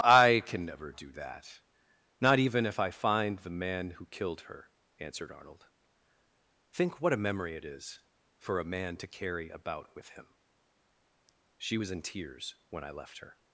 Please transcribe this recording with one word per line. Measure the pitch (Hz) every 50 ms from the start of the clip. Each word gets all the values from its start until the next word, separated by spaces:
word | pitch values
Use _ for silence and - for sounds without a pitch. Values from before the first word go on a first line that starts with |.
| 120
"I | 120 123 127 123 120 117 113 -
can | - - 95 87
never | 82 76 71 76 73
do | - - 73 69
that, | 64 76 69 65 65 - - - - - _ _ _ _ _ _ _ _ _ _ _ _
not | 127 131 139 131
even | 131 131 113 123 117
if | 107 101 -
I | 101 92
find | 90 - - 110 104 110 107 104 101 92
the | - 87
man | 87 87 90 92 92 92 92 90
who | 85 - 90
killed | _ - - 104 90 82 -
her," | - - - - - _ _ _ _ _ _ _
answered | 78 76 - - 82 73
Arnold." | 71 71 71 71 76 - - _ _ _ _ _ _ _ _ _ _ _ _ _ _ _ _ _ _ _ _ _
Think | - - 175 175 - -
what | 147 175 139
a |
memory | 107 104 101 101 98 90 85 80
it | 78 76
is | 76 69 67 - - - - _ _ _ _ _ _ _
for | _ - - 98 90
a | 82
man | 85 90 92 95 90 87
to | 85 -
carry | 92 - - 101 92 87 85 82 82
about | 82 80 _ 85 80 76 71 - _
with | - - -
him. | - 80 76 _ _ _ _ _ _ _ _ _ _ _ _ _ _ _ _ _ _ _ _ _ _ _ _ _ _
She | _ - - 113
was | 110 107 92
in | 95 85
tears | 82 - - 98 85 71 64 58 - - - _ _ _
when | - 82 71
I | 73
left | 73 73 71 - - -
her. | - - - _ _ _